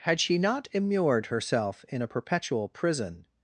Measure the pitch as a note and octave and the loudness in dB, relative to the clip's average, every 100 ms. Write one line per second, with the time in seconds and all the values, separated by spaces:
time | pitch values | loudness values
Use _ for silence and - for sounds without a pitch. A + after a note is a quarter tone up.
0 | - E3 - F3 G3 C4 - G3 G3 G3+ | 0 0 2 2 2 0 -2 -2 0 2
1 | E3 A#2 G#2+ A#2 - B2 G#2 - - B2+ | 4 2 0 -4 0 0 0 -4 -8 -6
2 | A#2+ B2 - F3 - A#2+ G#2 - E3+ D3 | -4 -4 -2 -4 0 -2 -2 -2 -2 0
3 | F#2+ E2+ - _ | -4 -8 -18 _